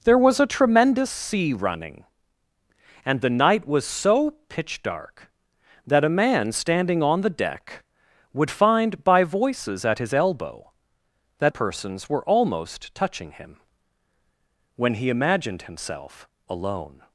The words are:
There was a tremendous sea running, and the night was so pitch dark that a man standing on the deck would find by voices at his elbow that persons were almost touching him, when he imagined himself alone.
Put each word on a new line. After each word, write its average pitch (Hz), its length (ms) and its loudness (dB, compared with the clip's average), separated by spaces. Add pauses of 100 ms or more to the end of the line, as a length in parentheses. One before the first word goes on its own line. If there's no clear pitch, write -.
There 233 140 6
was 254 220 6
a 285 80 4
tremendous 254 640 4
sea 170 420 -2
running, 87 520 -6 (1000)
and 135 160 0
the 131 80 2
night 147 380 4
was 143 180 0
so 277 460 0 (180)
pitch - 320 -8
dark - 500 -10 (540)
that 143 180 4
a 156 60 2
man 175 420 0
standing 170 520 0
on 160 180 2
the 214 80 -2
deck - 540 -8 (500)
would 147 160 0
find 226 540 0
by 185 200 6
voices 180 600 -4
at 110 140 0
his 120 140 -4
elbow 135 580 -2 (640)
that 147 160 0
persons 98 600 -4
were 147 160 -2
almost 156 720 -2
touching 90 380 -6
him, 73 240 -20 (1160)
when 120 200 0
he 127 140 -4
imagined 131 540 -2
himself 76 640 -14 (220)
alone. 87 520 -6 (140)